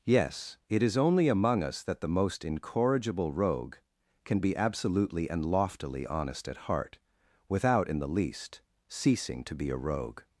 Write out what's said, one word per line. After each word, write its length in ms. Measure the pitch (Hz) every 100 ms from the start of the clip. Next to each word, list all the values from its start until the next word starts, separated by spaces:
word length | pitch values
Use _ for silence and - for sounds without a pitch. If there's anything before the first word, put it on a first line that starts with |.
Yes, 540 | - 120 69 - - - _
it 140 | 107
is 160 | 117 113
only 300 | 151 180 160
among 360 | 101 110 113
us 200 | 71 -
that 180 | - 87
the 60 | 80
most 360 | 90 98 -
incorrigible 880 | 82 78 - 117 123 135 113 90 82
rogue 440 | 73 98 67 65 - _ _ _ _
can 140 | - 101
be 160 | 95
absolutely 760 | 92 110 - 110 92 104 85 82
and 160 | 82
loftily 640 | 78 92 95 - 71 67 65
honest 400 | 78 69 65 -
at 180 | 67
heart 320 | - 82 - - _ _ _ _ _
without 420 | 95 127 117 82
in 100 | 76
the 80 | 69
least 540 | 90 78 - - - _ _ _
ceasing 560 | - 143 120 - 62
to 120 | 64
be 140 | 73 71
a 80 | 64
rogue. 440 | 71 71 58 57 _ _